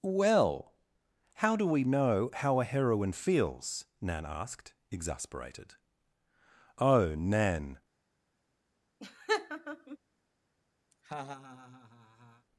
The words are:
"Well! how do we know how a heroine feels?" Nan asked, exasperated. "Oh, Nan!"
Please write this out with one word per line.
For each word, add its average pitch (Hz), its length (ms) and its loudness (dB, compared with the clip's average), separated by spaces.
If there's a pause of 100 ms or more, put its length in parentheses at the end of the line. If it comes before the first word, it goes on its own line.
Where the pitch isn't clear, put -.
"Well! 190 680 2 (640)
how 220 200 2
do 208 120 0
we 151 160 2
know 127 500 2
how 135 260 0
a 123 40 0
heroine 110 480 0
feels?" 90 720 -2 (160)
Nan 82 240 -4
asked, 76 520 -10 (180)
exasperated. 73 840 -10 (1000)
"Oh, 117 380 4
Nan!" 85 640 0 (4000)